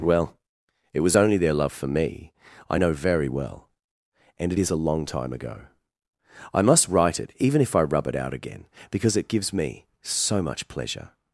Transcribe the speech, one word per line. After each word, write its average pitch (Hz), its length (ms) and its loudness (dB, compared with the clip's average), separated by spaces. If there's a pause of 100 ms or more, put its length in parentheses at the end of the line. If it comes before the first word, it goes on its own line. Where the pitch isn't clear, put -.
Well! 85 340 2 (580)
It 73 80 0
was 87 140 2
only 104 220 6
their 82 180 2
love 73 200 0
for - 120 -8
me, 76 460 -2 (360)
I 80 120 0
know 85 160 2
very 76 340 0
well, 65 400 -8 (720)
and 87 160 -2
it 92 60 2
is 92 120 0
a 90 60 0
long 78 300 0
time 64 280 -6
ago. 58 280 -10 (920)
I - 80 4
must 135 280 4
write 87 300 2
it - 200 -10
even 139 220 4
if 120 140 0
I 87 60 6
rub 73 260 0
it 65 80 -4
out 65 180 -4
again, 64 320 -12 (260)
because 104 260 2
it - 120 -2
gives 107 240 -2
me 76 320 -4 (180)
so - 400 -2
much 71 240 -6
pleasure. - 480 -10 (180)